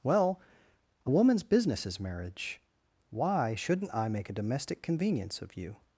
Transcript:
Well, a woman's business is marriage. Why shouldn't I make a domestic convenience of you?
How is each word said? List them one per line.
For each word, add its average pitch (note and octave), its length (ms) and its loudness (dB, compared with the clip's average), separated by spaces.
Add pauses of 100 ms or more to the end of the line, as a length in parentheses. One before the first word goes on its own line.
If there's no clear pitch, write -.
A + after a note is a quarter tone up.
Well, F#3 360 2 (640)
a B2+ 60 0
woman's G#3 340 6
business G3+ 420 2
is F#2 140 -6
marriage. F#2 640 -8 (500)
Why B2+ 440 0
shouldn't F#3+ 380 -2
I A2 160 0
make G#2 200 -2
a G2+ 40 -8
domestic G#2+ 500 -4
convenience D#3+ 580 -2
of G2 160 -12
you? F2+ 200 -8 (200)